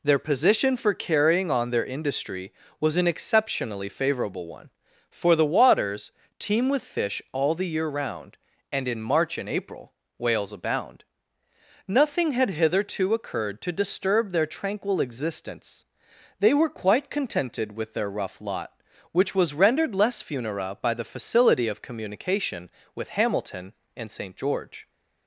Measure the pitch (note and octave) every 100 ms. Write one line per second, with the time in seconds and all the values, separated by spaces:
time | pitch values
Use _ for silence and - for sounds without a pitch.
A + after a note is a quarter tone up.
0 | C#3+ C#3+ - C3 E3 G#3+ C4 B3+ G#3+ F#3
1 | - D3+ D3+ F3 F#3 B2+ A#2+ A#2+ - C3+
2 | D3 - - F#2+ F#2+ _ - _ D#3 D#3
3 | F3 - - A3 G#3+ - A#2+ G2+ G2 -
4 | C3+ B2+ G#2+ F#2 E2+ C#2+ C#3+ _ _ _
5 | _ - F3 D#3+ D3+ F3 B3+ F3 G2+ G#2
6 | - _ _ _ - G#3+ B3+ C#4 - -
7 | G#2 - - C3 C#3+ D#3+ F#3 D#3 D#3+ C#3+
8 | C3+ E2+ D2 _ _ _ _ C#3 B2+ A2+
9 | A2 D3 E3 - G2+ D3 - C#2 - _
10 | _ _ A#2+ A2+ G2+ G2 A2 B2+ D2+ -
11 | _ _ _ _ _ _ _ - - G#3+
12 | D4 - E4 B3 A#3+ D#3 D#3+ F3+ G3+ -
13 | F#3+ A3 - A#2+ G#2+ G2+ - E3+ G3 -
14 | F#3+ G#3+ G#3 F3 D#3 - G3 G#3 G3+ F#3
15 | C3 A#2 D#3 - - E2+ - - - _
16 | _ - - _ G#3 C#4+ D#4+ - F3+ B3
17 | - D4 C4+ F3+ B2+ - G#2+ G#2 A2 A#2
18 | G#2 G2+ G2 - G#2 F#2+ - _ _ _
19 | _ F3 G3 F#3+ E3+ C#3+ G3 C#4 D#4+ F#3+
20 | A3+ - - C#3 A#2 G2+ F#2+ G2+ A#2+ A2+
21 | A2+ B2 - A#3 B3 C#3 A2+ G#2 - A#2
22 | G#2 G#2 - G3 - F#2 F2+ _ _ -
23 | A2+ - A#3 D#3 - F#2+ F#2 _ _ -
24 | A2 - G2+ - C#3 A#2+ C2+ - - _
25 | _ _